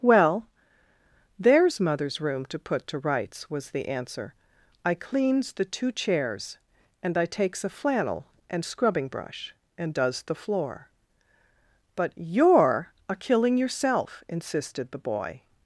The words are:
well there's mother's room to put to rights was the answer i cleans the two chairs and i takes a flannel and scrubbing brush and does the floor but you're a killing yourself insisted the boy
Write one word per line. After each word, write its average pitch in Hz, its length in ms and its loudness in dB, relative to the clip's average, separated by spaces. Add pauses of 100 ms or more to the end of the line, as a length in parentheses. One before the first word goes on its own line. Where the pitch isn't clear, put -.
well 214 460 6 (880)
there's 294 420 6
mother's 147 400 0
room 139 280 -2
to - 100 -8
put - 300 -4
to 156 100 -8
rights 135 540 -4
was 143 180 -6
the - 180 -6
answer 123 460 -8 (520)
i 175 100 2
cleans 262 580 0
the 190 120 -2
two 247 260 -4
chairs 139 680 -2 (460)
and 175 160 -2
i 170 80 0
takes 190 360 -4
a 196 60 -4
flannel 190 560 -2 (240)
and 175 160 -4
scrubbing 170 440 0
brush - 440 -12 (240)
and 165 160 -6
does 127 300 0
the - 100 -8
floor 165 560 -6 (1040)
but 175 200 -2
you're 170 760 4 (140)
a 190 80 -4
killing 247 440 2
yourself 254 680 -2
insisted 147 640 -6
the - 80 -14
boy 107 460 -6 (220)